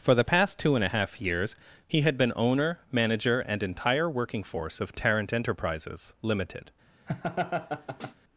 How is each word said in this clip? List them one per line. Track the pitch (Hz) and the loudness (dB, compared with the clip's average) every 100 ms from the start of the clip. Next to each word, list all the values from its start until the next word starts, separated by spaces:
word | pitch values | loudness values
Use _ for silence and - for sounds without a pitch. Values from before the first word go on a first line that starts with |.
For | - | 6
the | 120 | 4
past | 117 175 196 - | 6 4 2 0
two | 160 | 0
and | 135 | 2
a | 95 | 2
half | 113 98 - | 2 -2 -2
years | 92 87 101 - - - _ | -2 0 -2 -6 -20 -20 _
he | 160 | 2
had | 151 131 | 2 2
been | 123 | 0
owner, | - 117 131 156 170 _ | 4 2 2 0 -4 _
manager | 123 113 110 123 123 | 0 2 2 2 0
and | - 104 | 0 -2
entire | 98 90 120 135 170 | -2 0 0 2 0
working | 127 120 113 | -2 -4 -6
force | - 87 80 - | -6 -6 -6 -6
of | 98 | -8
Tarrant | - 117 107 101 | 0 2 2 0
Enterprises, | 117 120 92 87 80 - - - _ | -2 -2 -2 -4 -4 -8 -14 -16 _
Limited. | 110 101 87 - - _ _ _ - 151 165 - - 175 - 151 - 127 127 _ _ | -2 -2 -2 -8 -16 _ _ _ -10 -6 -6 -4 -4 -6 -6 -10 -10 -14 -16 _ _